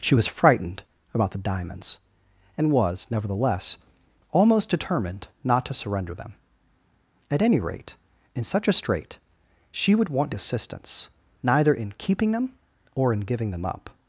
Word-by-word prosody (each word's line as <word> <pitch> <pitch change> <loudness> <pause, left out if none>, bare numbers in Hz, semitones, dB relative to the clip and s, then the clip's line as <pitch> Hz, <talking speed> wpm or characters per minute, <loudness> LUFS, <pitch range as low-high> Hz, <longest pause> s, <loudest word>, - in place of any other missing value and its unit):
She - - +4
was - - +5
frightened 90 +4 +3 0.3
about 110 -5 +1
the 100 - -8
diamonds, 95 -1 -5 0.6
and 155 0 +2
was, 95 -9 +1
nevertheless, 105 -1 -1 0.5
almost 215 +4 +5
determined 100 - -2 0.2
not 125 0 +2
to 140 - -6
surrender 100 -7 -2
them. - - -14 1.0
At 145 - +1
any 230 +1 +5
rate, - - -8 0.4
in - - -4
such - - +2
a - - +7
strait - - -1 0.5
she 200 - +4
would 220 -4 +2
want 140 0 -1
assistance, 100 -3 +1 0.3
neither 145 +4 +5
in 105 -5 -8
keeping 215 +3 0
them 255 +3 -2 0.4
or 130 -3 +2
in 105 - -2
giving 110 +1 -3
them 90 -1 -7
up. 95 - -7
115 Hz, 150 wpm, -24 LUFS, 95-150 Hz, 1.0 s, a